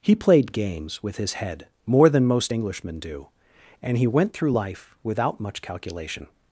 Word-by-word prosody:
He 210 - +5
played 175 - +5
games 90 -8 -6
with 105 -1 -7
his 100 -4 -3
head, - - -9 0.2
more 135 +8 +8
than 140 -4 +3
most 125 -1 +1
Englishmen 100 -7 -5
do, 75 -3 -12 0.6
and 125 -1 -1
he 125 0 +3
went 155 - +2
through 155 -6 -1
life 100 -5 -5
without 110 0 -2
much 100 -2 -8
calculation. 80 -2 -10
115 Hz, 175 wpm, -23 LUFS, 95-130 Hz, 0.6 s, more